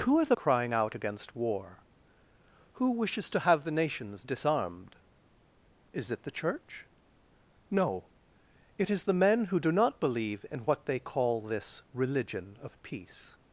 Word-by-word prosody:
Who 275 +5 +5
are 325 - +5
the 260 -5 +6
crying 125 - +2
out 110 -1 +2
against 105 +2 -6
war? 110 -5 -3 0.9
Who 255 0 +2
wishes 220 -3 -1
to - - +1
have 170 -4 +5
the 165 - -3
nations 150 -11 -2
disarmed? 130 - -2 1.0
Is - - -5
it - - -4
the - - -7
church? - - -5 0.8
No; - - +1 0.7
it 200 0 +1
is 200 -4 +1
the 195 - +2
men 205 +5 +5
who 185 -2 +1
do 160 - +3
not 215 +9 +4
believe 110 -5 -1
in 150 - -6
what 140 +5 0
they 130 - 0
call 120 -3 0
this 110 -2 -6
religion 125 -7 -2
of - - -14
peace. - - -12
135 Hz, 155 wpm, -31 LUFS, 110-185 Hz, 1.0 s, the